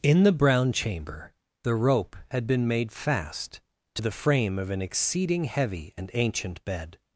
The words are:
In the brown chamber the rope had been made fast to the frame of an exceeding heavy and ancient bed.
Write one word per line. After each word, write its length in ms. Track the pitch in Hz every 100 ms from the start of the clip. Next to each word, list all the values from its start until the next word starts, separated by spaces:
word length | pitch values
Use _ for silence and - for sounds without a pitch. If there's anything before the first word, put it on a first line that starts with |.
In 200 | 143 165
the 80 | 202
brown 420 | 160 139 127 127
chamber 580 | - 113 87 73 80 - _ _ _
the 120 | 120
rope 400 | 113 127 127 90 - -
had 180 | 131 113
been 200 | 127 120
made 240 | 117 117
fast 680 | - - 123 76 - - - _ _ _
to 100 | -
the 120 | 110
frame 480 | - 151 139 107 95
of 100 | 95
an 100 | 95
exceeding 680 | 95 - - 180 185 175
heavy 500 | 156 - 127 90 76 -
and 140 | 92
ancient 500 | 120 117 - 95 87
bed. 340 | - 90 82 - _